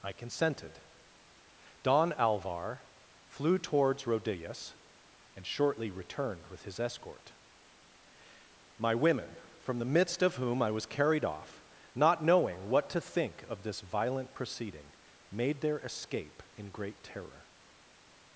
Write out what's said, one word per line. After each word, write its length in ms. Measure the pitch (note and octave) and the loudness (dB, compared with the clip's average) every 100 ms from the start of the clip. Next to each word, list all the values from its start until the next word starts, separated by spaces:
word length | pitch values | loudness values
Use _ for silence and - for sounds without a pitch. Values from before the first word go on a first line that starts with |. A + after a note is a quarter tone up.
I 80 | G2 | -8
consented. 640 | - A#2+ - D#3+ - D#2+ - - - - - - - - - - - | -8 -10 0 0 0 -10 -16 -20 -20 -20 -20 -20 -20 -20 -20 -20 -2
Don 300 | B2+ C#3+ E3+ | 4 6 4
Alvar 720 | D#3 A2+ G#2 F#2 E2+ F#2+ B2+ - - - - - | 4 2 2 -2 -4 -6 -8 -14 -20 -20 -20 -20
flew 300 | - D3+ F3+ | -2 2 2
towards 480 | - D3 C3+ C3 | 2 4 4 2
Rodillas, 680 | A#2+ A2+ A2 F#2 E2 - - - - - - - - | 0 0 0 -4 -6 -10 -12 -16 -20 -20 -20 -20 -20
and 120 | - | -14
shortly 440 | F#2 - C#3+ A2 A2+ | -8 2 2 2 -6
returned 580 | F#2 F2 - C3 F2 - | -6 -8 -4 -4 -4 -12
with 160 | F#2 | -14
his 140 | G#2+ F#2+ | -12 -4
escort. 540 | A#2+ - F2 D2 - - - - - - - - - - - - - - - - | -4 -4 -14 -16 -20 -20 -20 -20 -20 -20 -20 -20 -20 -20 -20 -20 -20 -20 -20 -2
My 160 | A2+ | 2
women, 440 | A#2 D#3+ C3 D#2 - - - | 4 4 4 -2 -14 -20 -10
from 200 | - A#2+ | -4 -2
the 140 | A#2+ | 2
midst 300 | D#3 F3+ - | 4 4 2
of 160 | F3+ B2+ | 0 2
whom 240 | B2+ B2 | 0 2
I 100 | A2 | 2
was 140 | G#2+ - | 0 -4
carried 400 | - D3 D#3 G2 | 2 4 4 0
off, 360 | D2+ - - - - - | -4 -10 -20 -20 -20 -12
not 300 | A#2 D3+ - | 4 4 6
knowing 460 | D#3 F3+ A#2+ F2 G2 | 6 6 4 -2 2
what 200 | C3 - | 2 2
to 100 | F3 | -6
think 420 | - F3 B2+ - - | -2 -2 -2 -6 -10
of 120 | G#2 | -6
this 200 | G#2 G2 | -6 -8
violent 540 | F#2 G#2 A#2+ C3 B2+ | -4 0 0 -2 -6
proceeding, 580 | - B2+ - A2 D#2+ D2 - - - - | -8 -8 -6 -8 -10 -18 -20 -20 -20 -10
made 320 | G#2 B2+ D3 | 0 0 0
their 160 | D3+ D3+ | -2 -2
escape 640 | B2 - - A2+ D2+ - - - | -6 -10 -6 -6 -6 -16 -20 -14
in 120 | G2+ | -12
great 340 | G2+ G2+ G#2 | -8 -8 -8
terror. 440 | - G#2 E2+ C#2 - - - - - - - - - | -14 -12 -12 -16 -20 -20 -20 -20 -20 -20 -20 -20 -20